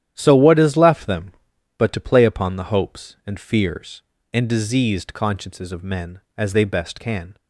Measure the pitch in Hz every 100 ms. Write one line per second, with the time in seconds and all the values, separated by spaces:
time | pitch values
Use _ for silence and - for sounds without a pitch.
0 | _ - - 135 147 160 156 160 165 156
1 | - 90 92 _ _ _ _ _ 110 -
2 | - 131 113 - 92 92 90 104 87 -
3 | - _ - 101 - 113 92 - - -
4 | _ _ _ 117 117 113 107 127 120 95
5 | - - 107 98 98 - 90 87 92 92
6 | 87 92 _ - 104 104 101 92 80 -
7 | 117 104 87 _